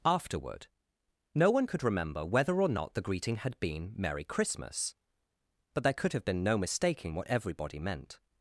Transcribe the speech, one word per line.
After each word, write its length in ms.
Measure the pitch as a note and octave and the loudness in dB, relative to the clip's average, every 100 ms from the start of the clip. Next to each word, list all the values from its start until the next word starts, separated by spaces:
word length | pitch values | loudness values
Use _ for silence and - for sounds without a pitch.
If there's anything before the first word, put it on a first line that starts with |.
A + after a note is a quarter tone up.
Afterward, 640 | D#3+ F3 - E2 B1+ - - _ _ _ _ _ _ | 4 2 0 -6 -6 -10 -16 _ _ _ _ _ _
no 160 | D3 F3+ | 4 6
one 160 | B3+ | 6
could 180 | B3+ E3+ | 2 0
remember 400 | B2 F#2+ D#2+ D2+ E2 | 2 2 0 -4 0
whether 360 | A#2+ C#3+ F3+ | 2 2 2
or 80 | F#3+ | 2
not 240 | G2 D#2 | 2 -2
the 80 | - | -4
greeting 380 | G2 F#2 A#2 A2+ | -2 -2 -2 -4
had 220 | C3 - | -4 -2
been 340 | F2 D#2 F2+ A2 | -4 -2 -6 -4
"Merry 260 | F2+ D2 | -2 -2
Christmas," 720 | - - G#3+ - B1+ - - - _ _ _ _ _ _ _ | -4 -2 -2 -4 -8 -6 -8 -10 _ _ _ _ _ _ _
but 100 | - | 0
there 100 | B2+ | 0
could 200 | C3 F#3 | 2 0
have 100 | B2+ | 0
been 200 | G#2 F2+ | 0 2
no 140 | F#2+ A2 | 4 2
mistaking 580 | F2+ - F3+ D#3+ F2 | 2 2 0 0 -4
what 120 | D#2+ - | -6 0
everybody 520 | B2 F#2+ D#2 D2+ D2 | 0 0 -4 -6 -4
meant. 400 | F2+ D#2+ A#1 - _ _ | -4 -4 -8 -20 _ _